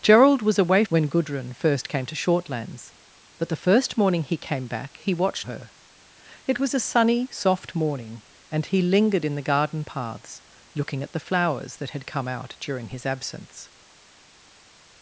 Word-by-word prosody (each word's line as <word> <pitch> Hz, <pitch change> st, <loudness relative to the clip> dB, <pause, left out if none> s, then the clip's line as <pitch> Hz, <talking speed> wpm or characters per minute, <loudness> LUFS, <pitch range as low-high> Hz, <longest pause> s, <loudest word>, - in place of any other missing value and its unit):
Gerald 260 Hz, +5 st, +9 dB
was 215 Hz, 0 st, +2 dB
away 190 Hz, +1 st, +6 dB
when 165 Hz, -2 st, +3 dB
Gudrun 140 Hz, -5 st, -2 dB
first 140 Hz, 0 st, 0 dB
came 135 Hz, -3 st, -3 dB
to 155 Hz, -, -7 dB
Shortlands. 170 Hz, -10 st, -2 dB, 0.5 s
But 165 Hz, -, -3 dB
the 160 Hz, -, -2 dB
first 230 Hz, -, +3 dB
morning 190 Hz, -6 st, +3 dB
he 165 Hz, +3 st, -3 dB
came 135 Hz, -4 st, -5 dB
back 120 Hz, +4 st, -8 dB
he 190 Hz, -, 0 dB
watched 185 Hz, +3 st, -1 dB
her. -, -, -11 dB, 0.8 s
It 260 Hz, -2 st, +1 dB
was 275 Hz, -1 st, 0 dB
a 270 Hz, -, +2 dB
sunny, 235 Hz, +1 st, +3 dB
soft 185 Hz, -1 st, 0 dB
morning, 125 Hz, -9 st, -3 dB, 0.3 s
and 155 Hz, 0 st, -1 dB
he 190 Hz, 0 st, +2 dB
lingered 195 Hz, -1 st, +3 dB
in 150 Hz, -1 st, -1 dB
the 145 Hz, -, -5 dB
garden 150 Hz, +2 st, +1 dB
paths, 120 Hz, -7 st, -9 dB, 0.3 s
looking 145 Hz, -2 st, -4 dB
at -, -, -10 dB
the 160 Hz, -, -3 dB
flowers 175 Hz, -3 st, -1 dB
that 145 Hz, -, -7 dB
had 145 Hz, -2 st, -9 dB
come 135 Hz, -4 st, -4 dB
out 130 Hz, 0 st, -7 dB
during 125 Hz, -5 st, -6 dB
his 130 Hz, 0 st, -11 dB
absence. 135 Hz, -1 st, -6 dB
155 Hz, 170 wpm, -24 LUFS, 135-190 Hz, 0.8 s, Gerald